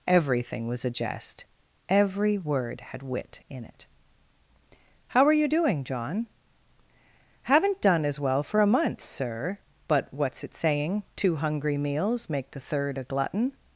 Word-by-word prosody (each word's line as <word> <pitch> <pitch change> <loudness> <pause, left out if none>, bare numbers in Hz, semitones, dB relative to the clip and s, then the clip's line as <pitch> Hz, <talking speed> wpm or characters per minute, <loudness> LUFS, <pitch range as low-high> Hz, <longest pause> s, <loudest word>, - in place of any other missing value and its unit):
Everything 125 -9 +2
was 120 0 -1
a 125 - 0
jest 120 - -2 0.5
every 205 +1 +3
word 140 -9 -3
had 135 - -12
wit 130 -2 -6
in 130 -4 -10
it. - - -17 1.2
"How 260 +3 +5
are 305 - +6
you 305 -1 +3
doing, 300 - +1
John?" 135 - -4 1.1
"Haven't 390 +8 +3
done 170 -6 +4
as 145 0 -1
well 135 +1 +1
for 210 +5 +2
a 210 - +6
month, 255 +10 +2
sir; 135 - -2 0.3
but 145 -4 +1
what's 140 -2 -1
it - - -9
saying, 160 +6 0
two 180 -5 +2
hungry 150 -1 -1
meals 155 +12 0
make 140 -3 -4
the - - -9
third 140 0 -3
a 135 - -4
glutton." 140 - -1
150 Hz, 155 wpm, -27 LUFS, 135-205 Hz, 1.2 s, are